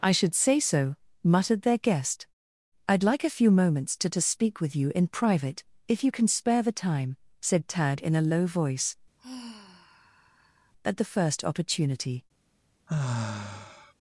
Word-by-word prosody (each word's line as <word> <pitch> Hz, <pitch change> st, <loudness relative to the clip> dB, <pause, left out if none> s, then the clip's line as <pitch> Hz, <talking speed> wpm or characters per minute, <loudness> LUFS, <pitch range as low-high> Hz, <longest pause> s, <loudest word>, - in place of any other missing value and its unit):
"I 190 Hz, -, +5 dB
should 185 Hz, -2 st, +3 dB
say 265 Hz, +9 st, +5 dB
so," 140 Hz, -, +1 dB, 0.3 s
muttered 185 Hz, +5 st, +3 dB
their 240 Hz, +2 st, +3 dB
guest. 195 Hz, -, -1 dB, 0.6 s
"I'd 195 Hz, -1 st, +3 dB
like 245 Hz, +10 st, +2 dB
a 325 Hz, -3 st, -1 dB
few 230 Hz, -3 st, +5 dB
moments 175 Hz, -8 st, +3 dB
to 185 Hz, -, 0 dB
to 175 Hz, +1 st, -2 dB
speak 220 Hz, +3 st, +1 dB
with 160 Hz, -3 st, -4 dB
you 140 Hz, 0 st, 0 dB
in 180 Hz, 0 st, +3 dB
private, 165 Hz, -, -1 dB, 0.2 s
if 230 Hz, +1 st, -1 dB
you 270 Hz, -, +3 dB
can 235 Hz, -3 st, +2 dB
spare 235 Hz, +2 st, +2 dB
the 235 Hz, -, 0 dB
time," 140 Hz, -, -3 dB, 0.2 s
said 180 Hz, -6 st, 0 dB
Tad 145 Hz, -5 st, -1 dB
in 160 Hz, 0 st, -1 dB
a 160 Hz, 0 st, +2 dB
low 165 Hz, +3 st, +1 dB
voice, 150 Hz, -7 st, -2 dB, 1.9 s
at -, -, -1 dB
the 230 Hz, -, -3 dB
first 165 Hz, -, 0 dB
opportunity. 140 Hz, -6 st, -2 dB
180 Hz, 150 wpm, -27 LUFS, 150-220 Hz, 1.9 s, I